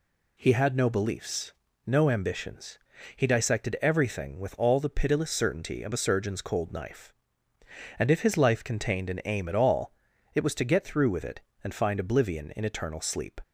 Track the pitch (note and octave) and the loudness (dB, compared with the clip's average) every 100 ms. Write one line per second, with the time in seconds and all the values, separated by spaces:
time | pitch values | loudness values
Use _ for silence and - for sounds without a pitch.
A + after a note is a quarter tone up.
0 | _ _ _ _ C3 A#2+ C#3 C3 B2 A2+ | _ _ _ _ 2 4 2 2 2 2
1 | A2 - - - - _ _ _ - C3+ | 0 -4 -8 -8 -10 _ _ _ 0 2
2 | D#3 A2+ F2+ - - - - - _ - | 4 2 -2 -4 -8 -12 -18 -20 _ -20
3 | - - C3 A#2+ - A2+ A#2+ - D3+ D#3+ | -20 -2 2 2 2 0 0 0 2 2
4 | B2 - C#2 D2 G2 - A#2+ C3 C#3+ - | 0 -2 -10 -8 -10 0 2 4 2 2
5 | C#3 D3 D#3+ - A2 D2 - B1 G2 A#2 | 2 2 0 0 0 -2 -8 -8 -4 -2
6 | - G2 G2+ F#2 - F#2+ E2 E2 B1 - | 2 2 0 -6 -4 -4 -4 -8 -10 -16
7 | - _ _ _ _ _ _ - - - | -20 _ _ _ _ _ _ -18 -18 -2
8 | B2 D#3+ A3+ E3 C3 A2+ - A2 - F#2+ | 2 4 2 4 4 4 -2 -4 -2 -2
9 | F#2 F#2 - G#2 F2 G2+ B2+ D2+ - _ | -2 -6 -4 -4 -2 2 4 2 -4 _
10 | _ _ _ - D3 - B2 F3 - D3+ | _ _ _ -2 -2 -2 0 0 0 0
11 | C3 E2+ B1+ - _ _ G2+ - G#2+ G2+ | 2 0 -6 -12 _ _ -10 -2 0 0
12 | F#2 B2+ G#2+ D#2 D2 - G#2+ - E2+ D#2+ | 0 2 2 -4 -8 -6 -6 -4 -8 -6
13 | - E2 A#1 - - | -6 -6 -8 -12 -16